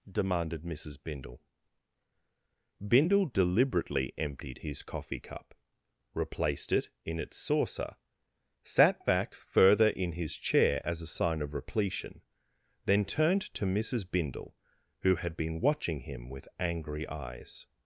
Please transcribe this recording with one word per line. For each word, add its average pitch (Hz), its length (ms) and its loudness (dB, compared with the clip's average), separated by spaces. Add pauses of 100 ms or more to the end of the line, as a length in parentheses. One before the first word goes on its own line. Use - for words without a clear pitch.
demanded 85 560 0
Missus 76 320 -6
Bindle. 65 440 -8 (1400)
Bindle 160 420 4
deliberately 90 880 0
emptied 69 420 -6
his 71 240 -6
coffee 69 360 -8
cup, - 340 -14 (600)
replaced 78 580 -2
it 101 180 0 (160)
in 82 140 -2
its - 180 -8
saucer, - 580 -2 (680)
sat - 420 2
back 95 280 0
further 104 560 6
in 87 240 -2
his 82 220 -4
chair 87 480 2
as 82 180 -4
a 82 60 -6
sign 82 340 0
of 73 120 -4
repletion, - 680 -4 (640)
then 101 200 4
turned 170 360 2 (120)
to - 120 -2
Missus 104 380 0
Bindle, 73 520 -4 (440)
who 92 160 6
had 82 220 -6
been 80 240 -2
watching 90 400 0
him 62 280 -8
with 67 180 -10 (120)
angry 78 480 -4
eyes. 62 600 -10 (180)